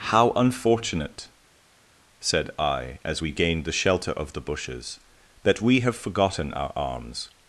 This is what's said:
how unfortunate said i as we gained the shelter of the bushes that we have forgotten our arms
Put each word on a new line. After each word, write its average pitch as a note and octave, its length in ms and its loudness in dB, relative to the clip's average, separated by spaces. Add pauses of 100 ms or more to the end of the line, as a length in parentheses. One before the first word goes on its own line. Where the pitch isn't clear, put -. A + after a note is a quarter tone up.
how A#2 260 6
unfortunate A2+ 960 0 (920)
said - 280 0 (100)
i C#2 460 -2
as D#2+ 180 -4
we D#2+ 120 -2
gained E2 320 0
the D#2 80 -4
shelter F2+ 400 2
of D2 220 -6
the D#2 60 -6
bushes B1+ 600 -8 (420)
that G2 200 2
we B2 180 6
have A#2 160 0
forgotten F#2+ 580 0
our C#2 220 -4
arms B1 540 -6 (200)